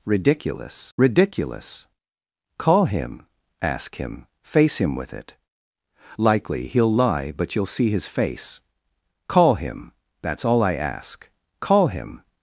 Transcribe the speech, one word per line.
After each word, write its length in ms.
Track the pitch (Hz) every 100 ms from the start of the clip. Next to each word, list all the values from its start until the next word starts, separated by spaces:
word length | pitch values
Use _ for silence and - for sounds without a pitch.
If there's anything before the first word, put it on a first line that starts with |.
Ridiculous, 880 | - 104 90 156 - 64 57 - - -
ridiculous! 880 | 131 110 196 - 69 55 - - _ _ _ _ _ _ _ -
Call 280 | - 190
him, 400 | 170 85 62 58 _ _ _ _
ask 340 | 80 64 -
him, 300 | - 64 58 - _
face 380 | _ 156 151 -
him 160 | 85
with 180 | 64 64
it. 200 | 53 - _ _ _ _ _ _ _ - -
Likely 500 | 110 107 - 65 64
he'll 260 | 120 113
lie 380 | 110 123 76 71
but 240 | 73 87
you'll 100 | 110
see 260 | 98 - 117
his 160 | 101 -
face. 540 | - 95 60 - - _ _ _ _ _ _ -
Call 280 | 180 165
him, 380 | 98 73 52 - _ _ _
that's 240 | 82 73
all 180 | 117 120
I 120 | 101
ask. 540 | 76 73 52 - - - _ _ _
Call 280 | - 202 165
him!" 340 | 92 53 - _ _